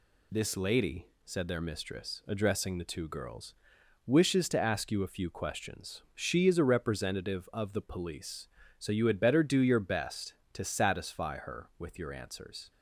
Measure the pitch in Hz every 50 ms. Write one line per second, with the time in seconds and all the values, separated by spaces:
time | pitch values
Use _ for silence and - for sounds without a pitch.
0 | _ _ _ _ _ _ 98 107 107 - - 98 92 95 113 127 104 78 64 90
1 | - _ _ _ _ - - 98 90 87 87 82 85 82 76 - - - - -
2 | - - - - _ - 104 98 107 101 98 - - 95 92 87 85 - - 90
3 | 82 76 - 71 64 60 - - - - _ _ _ _ _ _ _ _ _ _
4 | _ - 123 156 180 - - 190 165 - - 110 92 113 110 104 - - 110 101
5 | 95 90 - - 92 85 - - 85 76 - - - - - - - - - -
6 | _ _ _ - - - - 175 180 190 175 170 151 123 123 120 - - 107 98
7 | 104 95 95 98 87 101 95 90 90 - - 110 107 95 98 107 - - - 92
8 | 87 85 78 - - - - - - _ _ - - - _ _ - - 107 107
9 | 113 113 107 92 - 147 147 160 160 139 143 135 131 127 123 113 98 - 95 82
10 | 67 - - - - - _ _ _ _ _ - 95 - - - 113 98 92 87
11 | - - - - 85 78 69 67 - - 60 60 - _ _ _ 85 82 - -
12 | 85 71 69 65 60 - - - - - - - - - _ _